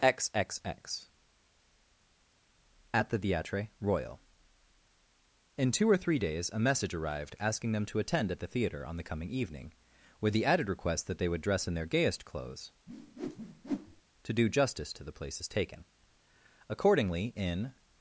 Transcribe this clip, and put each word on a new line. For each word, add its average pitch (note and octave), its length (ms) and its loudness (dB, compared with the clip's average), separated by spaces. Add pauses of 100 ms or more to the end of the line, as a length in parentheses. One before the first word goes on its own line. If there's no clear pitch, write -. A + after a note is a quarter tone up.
X C3 320 4
X - 320 0
X. - 460 -10 (1800)
AT - 200 2
THE A2 80 2
THEATRE G2 500 0 (100)
ROYAL D#2+ 400 0 (1400)
In C3 140 4
two G#3+ 160 4
or G#3+ 80 8
three F3 220 0
days F2 320 0
a A2 100 -2
message A2+ 360 2
arrived D2+ 440 -4
asking A2 340 0
them G#2+ 120 0
to G#2+ 140 -2
attend G#2+ 320 0
at F2 80 -4
the F2+ 80 -6
theatre F2+ 360 -2
on E2 140 -6
the E2+ 60 -6
coming E2 260 -6
evening, E2+ 460 -6 (440)
with G#2+ 140 2
the A2 100 4
added C#3 260 4
request E2+ 360 0
that F2+ 140 -4
they F2+ 100 2
would E2+ 120 0
dress G2 260 0
in F2 80 -2
their E2 100 -2
gayest C#3+ 400 0
clothes, B1+ 460 -10 (1500)
to A2+ 100 -4
do A2 160 4
justice B2+ 420 0
to - 120 -14
the D2+ 80 -10
places - 360 -10
taken. F2 380 -4 (800)
Accordingly, A2+ 680 2
in G2 380 -2 (280)